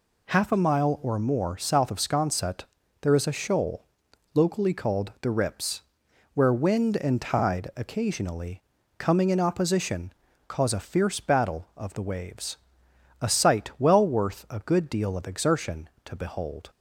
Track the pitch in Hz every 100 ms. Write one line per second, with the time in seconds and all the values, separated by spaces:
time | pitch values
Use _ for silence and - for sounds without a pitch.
0 | _ _ - 208 208 202 170 143 143 147
1 | 127 110 110 139 87 92 - 143 127 98
2 | - 147 156 - 92 - - _ _ _
3 | 147 143 156 139 - 190 85 - _ _
4 | _ _ _ 151 170 214 190 180 117 98
5 | 101 - 127 110 90 - - - _ _
6 | _ _ _ - 131 120 165 226 233 208
7 | 139 123 - 117 120 92 - - 117 208
8 | 226 - 92 85 87 92 _ _ _ _
9 | - 175 190 185 175 175 175 190 - 90
10 | 87 _ _ _ _ - 127 104 - 175
11 | 202 - - 135 110 82 - - 104 -
12 | 98 92 90 - - - _ _ _ _
13 | _ _ 123 - 175 113 - - 139 196
14 | 202 117 98 - - 113 - 175 156 107
15 | 104 92 95 92 151 165 - 80 82 _
16 | - 87 87 - 80 73 - _